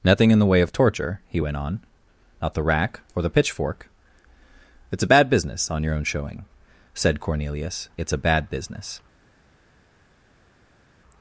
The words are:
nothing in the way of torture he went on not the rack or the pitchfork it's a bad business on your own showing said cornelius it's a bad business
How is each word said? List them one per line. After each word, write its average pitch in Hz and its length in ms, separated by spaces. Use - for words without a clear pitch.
nothing 107 280
in 110 80
the 104 60
way 92 160
of 87 100
torture 101 560
he 90 120
went 73 200
on 76 240
not 78 120
the 78 100
rack 80 380
or 87 60
the 82 80
pitchfork - 600
it's - 120
a 95 40
bad 135 220
business 82 400
on 78 140
your 78 100
own 76 100
showing 73 420
said 78 260
cornelius 76 760
it's - 160
a 73 40
bad 78 320
business - 520